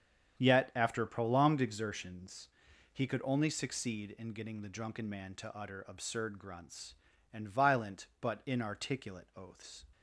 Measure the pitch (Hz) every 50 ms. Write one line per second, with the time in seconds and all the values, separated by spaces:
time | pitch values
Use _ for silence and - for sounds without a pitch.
0 | _ _ _ _ _ _ _ _ 127 127 127 131 131 - _ 123 117 117 - 123
1 | 113 107 - - 117 113 123 135 143 151 156 135 127 113 107 104 110 104 98 -
2 | - 95 90 90 90 98 - - - - _ _ _ - - - - _ _ -
3 | 135 123 - 123 - 135 135 143 151 156 151 - - 127 - - - 123 110 107
4 | 104 98 104 - 113 113 104 110 110 113 110 107 104 104 95 113 113 110 107 -
5 | 113 104 101 98 95 95 95 - - 110 - 104 104 98 98 95 - - 95 90
6 | - - - 117 110 110 101 95 92 98 90 87 82 - - - - - - _
7 | _ _ _ _ _ _ - 110 107 101 95 131 139 143 135 120 110 101 95 -
8 | - _ _ _ - 120 107 - - 139 131 123 117 104 104 - - - 139 131
9 | - 104 95 87 87 _ _ 92 95 92 92 - - - - - - - - _